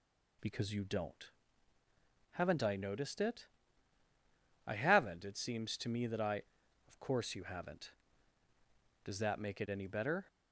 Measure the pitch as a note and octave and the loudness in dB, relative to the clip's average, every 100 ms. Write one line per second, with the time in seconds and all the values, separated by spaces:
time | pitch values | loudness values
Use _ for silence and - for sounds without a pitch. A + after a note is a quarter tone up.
0 | _ _ _ _ G#2+ - G2+ G#2 G2 G2 | _ _ _ _ -4 0 0 0 0 0
1 | D#2+ - - _ _ _ _ _ _ _ | -2 -8 -20 _ _ _ _ _ _ _
2 | _ _ _ - F3+ D#3+ A2 G2 G2 G2+ | _ _ _ 0 4 6 4 2 0 -2
3 | C#3 - G#3+ - - _ _ _ _ _ | -4 0 -2 -2 -16 _ _ _ _ _
4 | _ _ _ _ _ _ - G#2+ C#3+ G3+ | _ _ _ _ _ _ -6 0 6 6
5 | A2 F2 G2 G2 - A#2 A2 - A#2+ A#2 | 6 -6 -8 -4 -2 -2 -2 -4 0 0
6 | A#2+ A2 G#2+ G#2 - _ _ _ - - | 0 0 0 0 -4 _ _ _ -20 -10
7 | - B2+ - G2+ F#2 F#2 D#2+ D#2+ - - | 0 0 0 -6 -6 -8 -8 -12 -16 -18
8 | _ _ _ _ _ _ _ _ _ _ | _ _ _ _ _ _ _ _ _ _
9 | - G2+ G#2+ G2 G#2 G2 G2+ G2 F#2+ G#2 | -8 0 0 0 -4 -4 -4 -2 -2 -2
10 | A#2+ F3 F#3+ _ _ | 0 -2 -4 _ _